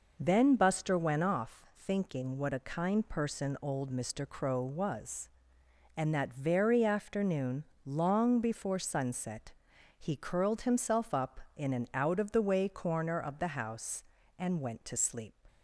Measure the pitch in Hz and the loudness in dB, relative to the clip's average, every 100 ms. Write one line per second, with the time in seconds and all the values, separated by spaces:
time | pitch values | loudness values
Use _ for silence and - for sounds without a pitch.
0 | _ - 147 202 277 254 190 - - 180 | _ -4 2 6 6 8 6 4 0 2
1 | 165 151 180 156 113 - - - - 196 | 2 2 2 0 -4 -12 -20 -12 -2 -2
2 | 185 131 131 135 143 131 - - 180 208 | -2 -4 -4 -2 -2 -2 -4 -4 0 0
3 | 220 - 147 - 139 139 147 135 135 127 | 0 -2 -2 -2 -4 -2 -4 -4 -2 -4
4 | 120 - 139 - 139 127 127 147 196 113 | -4 -6 -8 -4 -2 0 -2 -2 -2 -4
5 | 117 - - - _ - _ _ - - | -8 -12 -12 -20 _ -20 _ _ -14 -2
6 | 156 151 131 127 143 180 214 240 220 208 | 0 0 -2 -2 2 4 6 4 4 2
7 | - 208 202 151 127 131 - - 139 143 | -2 -2 0 2 0 -2 -8 -16 -6 0
8 | 175 208 240 247 233 220 196 190 - 156 | 2 4 4 4 2 -2 -2 -2 -2 0
9 | 127 120 - 110 - - _ - - _ | 0 -2 -8 -10 -14 -20 _ -20 -20 _
10 | - 143 - 180 196 220 247 240 - 226 | -6 -6 -2 0 0 0 0 0 2 -2
11 | 226 139 127 - - - 139 123 120 131 | 0 -2 -2 -8 -16 -6 -2 -2 -2 0
12 | 147 180 208 226 202 190 196 - 175 160 | 0 0 0 0 2 2 0 -2 -2 0
13 | 160 165 143 143 175 143 110 110 - - | 0 -2 -4 -4 -4 -4 -6 -6 -8 -10
14 | - _ _ - 180 175 131 113 - 123 | -12 _ _ -6 -2 -2 -2 -6 -8 -2
15 | - 120 107 _ - _ | -2 -4 -10 _ -20 _